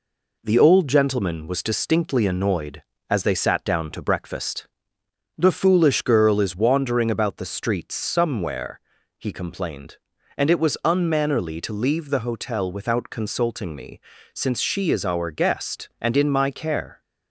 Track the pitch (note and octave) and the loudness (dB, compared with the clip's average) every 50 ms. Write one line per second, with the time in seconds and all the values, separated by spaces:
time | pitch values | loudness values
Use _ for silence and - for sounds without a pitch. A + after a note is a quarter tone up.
0 | _ _ _ _ _ _ _ _ _ A2 A2 A#2+ C3 D#3 F3+ F#3+ E3 C3 B2 C#3+ | _ _ _ _ _ _ _ _ _ 2 6 8 8 8 8 6 4 4 4 4
1 | C#3 C3+ C3 B2 G2+ F2+ E2 D#2+ D#2 D#2+ F2+ - - - A2 - - - D#3+ E3+ | 4 4 0 0 -2 -2 -2 -4 -4 -6 -6 -4 -2 -4 -4 -4 0 0 0 0
2 | E3+ - C#3 B2+ G#2+ F#2+ F2+ F2+ G2 G2+ F#2+ E2 D2+ D2 C#2 D2+ _ _ _ _ | 2 0 0 2 2 2 2 2 2 2 0 0 -2 -6 -10 -14 _ _ _ _
3 | _ _ G#2 G2+ - G#2+ F#2+ - - A2+ F#2 E2+ _ - F2+ E2 D#2+ D#2 - F2+ | _ _ -2 0 2 0 0 0 0 0 0 0 _ -2 -2 -2 -2 -4 -8 -6
4 | D#2 - F#2 F2 - - - C2+ - - - - - _ _ _ _ _ _ _ | -2 -2 -2 -2 -2 -8 -8 -8 -6 -8 -10 -10 -14 _ _ _ _ _ _ _
5 | _ _ _ _ _ _ _ - D#3 F#3 F3+ - - F#3+ F#3 F3+ E3 C#3+ C3 - | _ _ _ _ _ _ _ 2 2 2 2 4 4 4 6 6 6 4 4 2
6 | - - A#2 A2 A2 G#2+ G#2 G#2 G2+ F#2 F2 F#2 G#2+ A#2+ C3 C#3 C#3 A#2+ A#2+ A#2+ | 2 4 4 6 6 4 4 2 0 0 0 0 2 2 2 2 0 0 0 0
7 | A#2 A2+ A2 G#2 G#2+ G#2 - - G2 - - - - A#2+ G#2+ F2+ - _ - - | 0 0 0 0 -2 -2 -2 -6 -10 -8 -8 -6 -2 -2 -2 -2 -4 _ -10 -8
8 | - - - F3 F3 D#3+ C3+ G#2+ E2+ D2+ C2+ B1+ B1 - - - _ _ _ _ | -8 -2 0 0 0 0 0 -2 -2 -4 -4 -6 -8 -10 -12 -16 _ _ _ _
9 | _ _ _ _ - A2 F#2 - F#2 E2+ - - F#2+ E2+ D2 C#2 C#2 C2+ - _ | _ _ _ _ -8 -8 -6 -4 -8 -8 -6 -6 -6 -6 -6 -10 -14 -16 -18 _
10 | _ _ _ _ _ _ _ - C#3+ D3 E3+ C3+ D#3+ D3+ - - - D3+ F3 F#3 | _ _ _ _ _ _ _ -2 2 2 2 2 2 0 0 0 0 0 2 2
11 | F3+ E3 D#3+ D3+ D3+ D3+ D3 A#2+ F2+ D#2+ D#2+ E2 - - G#2+ G#2 A2+ C#3 D3+ E3 | 0 0 0 0 0 0 0 0 -2 -2 -6 -6 -6 -6 -4 -2 0 0 0 -2
12 | D3+ C#3+ C#3 B2+ A2 B2 A#2 - - - A#2+ G#2+ F#2+ F#2 F2+ G2 - A#2 A#2 A#2+ | -2 -2 -4 -2 -2 -4 -6 -6 -6 -6 -4 -2 -2 -2 -4 -4 -2 -2 -2 -2
13 | - - - A#2 A2 G2+ - - A#2+ A#2 A2+ - G#2+ F2 D2+ C#2 B1 - - - | -4 -6 -8 -6 -6 -6 -2 -2 -2 -2 -2 -6 -8 -8 -8 -8 -10 -14 -16 -18
14 | _ - - - - _ _ - - C3 B2 - - - - G3+ G3 E3+ B2+ F#2+ | _ -20 -20 -20 -20 _ _ -4 -2 -2 -2 -2 -4 -4 -4 -2 0 0 0 0
15 | F#2+ F#2+ F2 F2 E2+ E2+ D#2+ - E3 F#3 - - - - - - - - _ _ | 0 -2 0 0 -2 -4 -2 -2 0 0 0 -2 -6 -10 -10 -12 -14 -18 _ _
16 | - A#2+ A#2 C#3 C#3+ D3 C#3 C3+ C3+ C#3 C3+ - - D#3+ D3+ G#2 C#2 C#2 - _ | -4 0 2 2 2 2 2 0 0 -2 -4 -6 -4 -2 -2 -2 -4 -8 -16 _
17 | _ _ _ _ _ _ | _ _ _ _ _ _